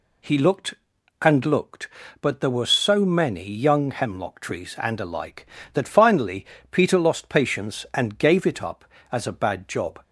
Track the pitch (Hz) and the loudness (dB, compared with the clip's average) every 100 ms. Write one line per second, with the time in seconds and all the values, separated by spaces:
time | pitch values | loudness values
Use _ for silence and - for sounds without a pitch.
0 | _ _ - 139 151 196 - - _ _ | _ _ -4 2 2 0 -8 -14 _ _
1 | _ _ 160 147 147 139 - - - - | _ _ 4 4 2 -2 -4 -16 -18 -18
2 | - - 147 131 139 123 113 - - 202 | -20 -6 -4 -2 -2 -2 0 0 2 2
3 | 196 170 151 90 98 104 143 147 139 - | 2 2 0 -2 -8 0 2 2 0 -4
4 | 127 92 87 _ - 87 90 - 113 107 | -6 -6 -10 _ -10 -10 -10 -8 -6 -4
5 | 90 82 82 - _ - - - 131 - | -6 -8 -10 -14 _ -20 -6 -6 2 6
6 | 233 190 104 95 - - _ - 180 185 | 6 4 -2 -8 -12 -20 _ 0 2 4
7 | 165 - - 160 123 - 107 - - - | 2 -2 -2 0 0 -4 -8 -12 -8 -4
8 | 113 107 147 185 180 - 85 - _ _ | -4 2 4 4 0 -4 -10 -10 _ _
9 | _ 123 110 90 110 95 92 127 85 - | _ -6 -6 -4 -4 -4 -6 -6 -6 -8
10 | _ | _